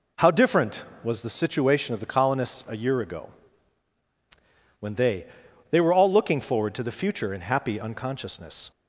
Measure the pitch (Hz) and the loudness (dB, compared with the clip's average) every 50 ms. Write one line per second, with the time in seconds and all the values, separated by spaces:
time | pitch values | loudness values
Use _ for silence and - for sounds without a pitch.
0 | _ _ _ - - 170 165 165 262 - - 180 123 107 - - - - - - | _ _ _ 4 4 4 6 6 2 4 4 0 0 0 -4 -12 -14 -18 -20 -8
1 | - 117 113 104 - 117 - - 170 160 - 156 135 131 143 143 - - 120 101 | -4 -4 -4 -4 -6 -8 -4 -4 -4 -2 0 2 2 4 2 2 0 -6 -6 -6
2 | 107 - - 131 135 135 135 131 123 - - - - - 113 107 113 127 135 127 | -6 -2 2 2 2 2 2 0 -2 -4 -6 -12 -12 -10 -8 -4 -2 0 0 0
3 | 107 - 87 80 - - - _ _ _ _ _ _ _ _ _ _ _ _ _ | -2 -6 -8 -12 -12 -14 -20 _ _ _ _ _ _ _ _ _ _ _ _ _
4 | _ _ _ _ _ _ - _ _ _ _ _ _ _ _ _ 104 104 104 107 | _ _ _ _ _ _ -20 _ _ _ _ _ _ _ _ _ -10 -8 -2 0
5 | 127 123 101 90 - - - - - - _ _ _ _ - 170 170 165 180 185 | 2 2 0 -2 -8 -14 -20 -20 -20 -20 _ _ _ _ 2 4 4 6 6 6
6 | 190 196 185 214 220 - 160 135 - - 131 110 107 104 98 - 117 117 - - | 6 6 6 4 4 4 -2 -2 0 0 0 0 0 0 -2 -4 -6 -6 -4 -2
7 | - 202 208 - - 101 98 95 87 98 127 135 - 120 104 104 - 110 113 - | -2 -2 -2 -2 -4 -4 -4 -6 -2 -2 -2 0 0 -2 -4 -4 -6 -8 -8 -6
8 | 131 131 135 - - 95 - - 90 78 - - - - _ _ _ | -8 -8 -8 -8 -10 -12 -12 -12 -14 -14 -12 -14 -14 -14 _ _ _